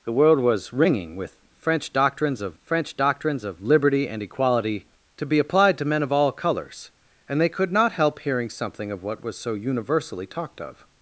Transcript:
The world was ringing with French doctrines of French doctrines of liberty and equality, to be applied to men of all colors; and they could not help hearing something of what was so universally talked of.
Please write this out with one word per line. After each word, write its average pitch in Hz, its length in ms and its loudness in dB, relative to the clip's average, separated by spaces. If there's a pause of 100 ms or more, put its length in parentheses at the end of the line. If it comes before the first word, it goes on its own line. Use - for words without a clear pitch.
The 120 80 -4
world 147 280 6
was 117 340 0
ringing 117 420 2
with 92 220 -8 (200)
French - 360 -2
doctrines 139 480 0
of 95 200 -8
French 165 360 -4
doctrines 139 480 0
of 92 180 -8
liberty 139 460 4
and 107 160 -6
equality, 110 640 0 (300)
to - 80 -6
be 147 140 2
applied 190 400 4
to 147 60 -4
men 151 160 0
of 139 120 -2
all 143 180 4
colors; 104 600 -6 (360)
and 143 140 0
they 165 80 2
could 180 240 -2
not 214 200 2
help 151 280 0
hearing 123 280 -2
something 107 420 -8
of 92 120 -6
what 104 200 -6
was 113 140 -8
so 117 160 -6
universally 110 760 -4
talked - 340 -10
of. - 260 -14 (140)